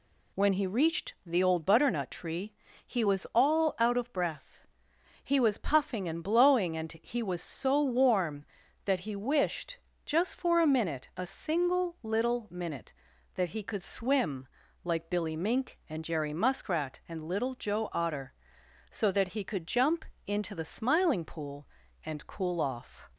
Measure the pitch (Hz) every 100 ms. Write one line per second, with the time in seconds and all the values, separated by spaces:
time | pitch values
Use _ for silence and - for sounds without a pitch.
0 | _ _ _ - 202 190 190 214 320 -
1 | - - 170 175 185 180 160 226 285 165
2 | 131 - 165 170 208 _ _ - _ 240
3 | 208 190 - - 277 320 320 - 233 240
4 | 233 185 175 151 - - - _ _ _
5 | _ - - 277 233 202 - 302 - 220
6 | 180 165 170 226 277 262 180 160 160 -
7 | - 240 214 175 - - 262 285 285 240
8 | 262 208 165 147 - - _ _ - 185
9 | 214 202 220 302 180 - - - _ _
10 | - 311 359 - 339 339 320 269 185 135
11 | - - 180 - - 330 349 359 359 -
12 | 220 220 233 240 208 180 175 135 - -
13 | _ _ _ - 175 214 202 202 - -
14 | 233 277 180 135 135 _ _ _ 175 165
15 | - 175 160 160 196 254 254 - _ 160
16 | 160 165 151 156 233 262 - 170 135 -
17 | - 165 156 190 254 254 208 208 214 170
18 | 170 147 135 _ - - - - - -
19 | 214 190 185 220 190 202 165 233 277 330
20 | - - - 208 208 165 160 - 226 320
21 | 370 196 160 - 143 143 - - - _
22 | - 151 - - 185 175 143 120 - -
23 | -